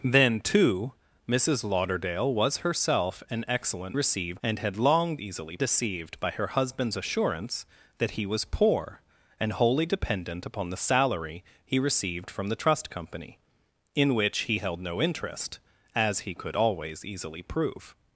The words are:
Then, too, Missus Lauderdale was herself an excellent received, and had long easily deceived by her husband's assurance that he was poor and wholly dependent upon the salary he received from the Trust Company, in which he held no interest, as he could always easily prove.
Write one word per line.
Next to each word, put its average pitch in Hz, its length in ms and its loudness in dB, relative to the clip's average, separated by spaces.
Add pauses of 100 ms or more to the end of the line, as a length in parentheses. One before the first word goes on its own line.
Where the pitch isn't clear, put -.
Then, 127 360 6
too, 123 540 4 (340)
Missus 127 360 2
Lauderdale 92 720 0
was 117 240 2
herself 123 720 0
an 113 180 -4
excellent 95 480 -4
received, 95 520 -2
and 110 160 0
had 98 180 -2
long 160 420 4
easily 87 400 -8
deceived 95 640 -2
by 90 100 0
her 101 180 -4
husband's 127 480 -2
assurance 101 720 -2 (320)
that 113 140 2
he 104 140 -4
was 107 200 -2
poor 165 560 2 (360)
and 110 140 0
wholly 123 320 4
dependent 92 640 -2
upon 95 240 -4
the 90 80 -4
salary 92 680 2 (200)
he - 140 0
received 98 520 -2
from 98 180 -4
the 110 80 0
Trust - 340 2
Company, - 500 -10 (540)
in 143 200 4
which 104 260 2
he 107 200 0
held 90 200 -4
no 90 220 -2
interest, - 580 -4 (340)
as 110 260 0
he 92 140 -8
could - 220 -8
always 85 480 0
easily 87 380 -10
prove. - 520 -4 (220)